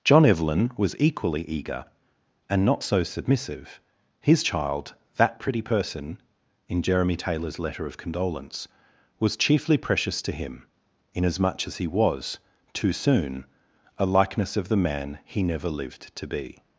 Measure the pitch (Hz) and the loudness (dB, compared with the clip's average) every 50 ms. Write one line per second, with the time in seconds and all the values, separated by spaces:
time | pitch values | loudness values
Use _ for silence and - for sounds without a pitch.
0 | _ - 143 160 160 123 95 80 82 78 76 85 113 127 - - 104 90 - - | _ 8 8 8 10 8 6 6 4 2 2 2 0 0 0 0 -2 -2 2 2
1 | 147 160 156 - - 90 76 78 85 - 80 76 65 - 64 65 65 - _ _ | 0 0 2 0 -2 -2 -2 -2 -4 -4 -6 -6 -4 -6 -8 -8 -8 -14 _ _
2 | _ _ _ _ _ _ _ _ _ - 101 98 98 107 139 - - - 104 95 | _ _ _ _ _ _ _ _ _ -2 0 2 2 2 2 0 0 0 0 0
3 | 85 - - - 82 117 135 123 - - 73 69 71 - - - _ _ _ _ | 0 0 -4 -6 0 2 0 0 0 -6 -10 -10 -12 -18 -20 -20 _ _ _ _
4 | _ _ _ _ - 139 165 - - - - 82 73 71 71 73 73 - - _ | _ _ _ _ 4 4 4 4 4 -2 -2 -2 -2 -2 -4 -4 -6 -10 -20 _
5 | _ _ _ - 113 - - - - 135 120 113 107 - 117 104 92 - - 76 | _ _ _ 2 2 2 2 -4 -6 -4 -4 -4 -2 0 0 0 0 -2 -6 -8
6 | 71 73 87 - _ _ _ _ _ _ _ _ _ _ 87 90 82 95 92 92 | -8 -8 -10 -12 _ _ _ _ _ _ _ _ _ _ -4 -2 0 2 2 2
7 | 90 90 87 82 - 92 85 80 82 80 76 - 85 78 76 - 80 73 - - | 2 2 0 -2 -2 -4 -4 -4 -4 -6 -6 -6 -6 -6 -6 -6 -8 -8 -10 -10
8 | - 87 80 87 92 92 82 69 69 - - - - - _ _ _ _ _ _ | -10 -8 -4 -4 -4 -4 -4 -6 -10 -12 -14 -14 -14 -16 _ _ _ _ _ _
9 | _ _ _ _ 110 107 - - - - 151 151 - - 156 139 - - 104 - | _ _ _ _ 0 0 0 0 2 2 2 2 4 2 0 0 2 -2 -2 -2
10 | - 98 - - - - 80 76 78 65 64 64 - _ _ _ _ _ _ _ | -2 -4 -6 -6 -6 -6 -6 -6 -8 -8 -10 -14 -18 _ _ _ _ _ _ _
11 | _ _ _ 90 90 90 82 92 95 92 - - - - - - 92 82 78 104 | _ _ _ 0 0 0 2 2 0 0 0 -2 -8 -8 -6 -6 -6 -4 0 2
12 | 110 92 73 65 65 - - - _ _ _ _ _ _ _ - - 98 85 - | 2 2 0 -2 -8 -10 -12 -12 _ _ _ _ _ _ _ -2 -2 -2 -2 0
13 | - 143 139 101 76 67 65 65 65 _ _ _ _ _ _ _ _ _ _ - | 2 2 2 2 2 -2 -6 -10 -12 _ _ _ _ _ _ _ _ _ _ -2
14 | 98 95 95 95 98 - - - 98 - - 107 92 95 110 101 90 80 73 71 | 0 4 4 4 4 4 0 -4 -4 -2 -2 -4 0 0 2 2 2 2 0 -2
15 | 71 71 71 - _ - - 104 95 87 82 76 82 87 78 73 69 64 - - | -6 -8 -10 -12 _ -8 -4 -2 0 0 -2 -2 -4 -4 -4 -4 -6 -8 -10 -16
16 | - - _ - - 71 71 73 67 60 - - _ _ _ | -20 -18 _ -12 -8 -6 -6 -6 -6 -8 -14 -20 _ _ _